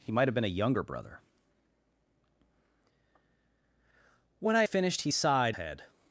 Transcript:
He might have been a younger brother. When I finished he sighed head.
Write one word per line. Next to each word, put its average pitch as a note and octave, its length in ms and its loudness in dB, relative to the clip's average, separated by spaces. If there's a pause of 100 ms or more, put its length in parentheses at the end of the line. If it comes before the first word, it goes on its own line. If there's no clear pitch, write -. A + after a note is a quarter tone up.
He - 80 -6
might B2 160 2
have A#2+ 80 -2
been A#2+ 80 2
a A2 40 0
younger G2+ 360 0
brother. A1+ 380 -12 (3250)
When A3 160 0
I A3+ 80 4
finished F#3 400 0
he D3 100 0
sighed B2+ 460 2
head. D#2+ 300 -10 (260)